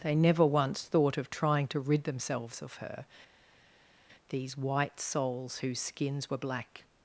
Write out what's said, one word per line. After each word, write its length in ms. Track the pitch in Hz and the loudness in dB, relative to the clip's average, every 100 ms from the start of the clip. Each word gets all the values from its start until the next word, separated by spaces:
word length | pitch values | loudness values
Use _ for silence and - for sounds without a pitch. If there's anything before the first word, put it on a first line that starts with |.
They 140 | 160 | 2
never 280 | 151 165 165 | 6 6 8
once 380 | 156 147 135 - | 6 6 2 -2
thought 340 | - 170 143 | 0 4 4
of 140 | 139 127 | 2 -6
trying 380 | - 151 147 139 | -2 2 2 2
to 120 | 147 | -2
rid 260 | 131 151 | 0 0
themselves 580 | 147 131 - 127 117 - | 0 -6 -4 -4 -6 -12
of 140 | 143 - | -12 -12
her, 280 | - - - - - _ _ _ _ _ _ _ _ - _ | -10 -10 -14 -20 -20 _ _ _ _ _ _ _ _ -20 _
these 260 | 135 131 139 | -6 -6 -4
white 440 | 135 139 143 - | 0 0 0 -2
souls 600 | - 156 131 123 127 - | -4 -2 -2 -4 -8 -4
whose 220 | 131 123 | -4 -4
skins 520 | - - 143 139 - | -8 -4 -4 -4 -4
were 100 | 131 | -4
black. 460 | 135 127 - - - _ | -4 -6 -8 -18 -20 _